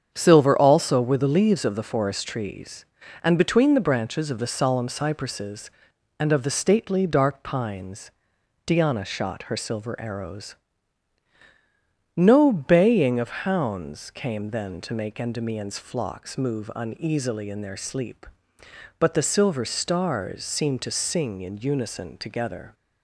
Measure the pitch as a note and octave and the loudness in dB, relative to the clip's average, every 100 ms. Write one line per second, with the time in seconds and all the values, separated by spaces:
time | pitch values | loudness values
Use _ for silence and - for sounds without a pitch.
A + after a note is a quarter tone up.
0 | _ - - D#3+ C3+ - C#3 D#3 - C3 | _ 0 8 8 8 6 8 6 4 0
1 | A#2+ C3+ C#3 D#3 G#3+ F#3+ A#2+ G2+ - A#2 | 2 0 2 4 4 2 0 -2 -4 -2
2 | G2+ F#2+ - A#2+ G2+ - - - _ _ | -2 -2 -6 -6 -8 -10 -16 -18 _ _
3 | - - E3 E3+ F3+ A3+ C#4+ C#4 D#3 B2 | -20 -4 0 2 4 4 6 4 4 0
4 | A2+ - D3+ A2+ A#2+ - C3+ B2+ A#2+ - | -2 -4 -4 -4 -6 0 2 2 -2 -4
5 | D3+ D3+ B2+ - G2+ G#2 - _ _ _ | -4 -4 -8 -8 -10 -12 -16 _ _ _
6 | _ _ D3+ D3+ C3 - - A3 - F#3 | _ _ 2 2 2 0 4 2 2 0
7 | F#3+ D3 C3+ - - C3+ A2+ G2 F#2 G2 | 2 4 2 0 -6 -4 -4 -6 -10 -14
8 | - _ _ _ _ _ - E3+ D#3 A2+ | -18 _ _ _ _ _ 0 2 2 0
9 | G2+ - G2 F2 - A2 - A2 A2 - | -4 -6 -6 -6 -8 -8 -4 -6 -6 -8
10 | A2+ G2 F2+ G2+ - - _ _ _ _ | -8 -8 -10 -12 -16 -20 _ _ _ _
11 | _ _ _ _ - _ _ _ _ _ | _ _ _ _ -20 _ _ _ _ _
12 | _ - F#3 C4+ D4 F#3+ C3 E3+ G#3 A#3 | _ 4 6 8 6 2 4 6 6 4
13 | C3 B2 A#2+ - G3 F#3+ B2+ F#2+ D2 D2 | 2 0 -4 -6 -2 -2 -2 -4 -8 -12
14 | - - C3 G#2+ G#2 A2+ G2+ F2+ - A2+ | -16 -10 -6 -6 -4 -6 -6 -10 -8 -6
15 | G#2+ - A#2+ A#2 A2+ A2 G2+ - - B2+ | -6 -6 -6 -4 -4 -6 -8 -10 -8 -6
16 | G2+ - - - C3 A2 G#2+ A2 A#2 G#2+ | -6 -8 -10 -4 -2 -4 -6 -8 -8 -6
17 | D#3+ D3+ B2+ G#2+ G#2 G2+ G2+ G2 - C3+ | -2 -2 -2 -4 -6 -8 -8 -10 -8 -8
18 | A2+ - - _ _ _ - - - _ | -8 -10 -20 _ _ _ -20 -20 -20 _
19 | E3 E3 - - G3+ C#3 A2 - - F3 | 0 2 0 2 2 0 -4 -6 -4 -2
20 | F#3 A#2+ F#2+ F2+ - - D3+ B2+ A#2+ - | -2 -4 -4 -10 -8 -4 -2 -2 -4 -6
21 | - F3+ C3+ F#2+ F#2 G#2 C3 C#3+ A2 - | -2 -2 -4 -6 -10 -6 -2 -2 -4 -8
22 | E2+ - A2+ A#2+ A#2 F2 D#2 _ _ _ | -12 -12 -10 -6 -6 -8 -16 _ _ _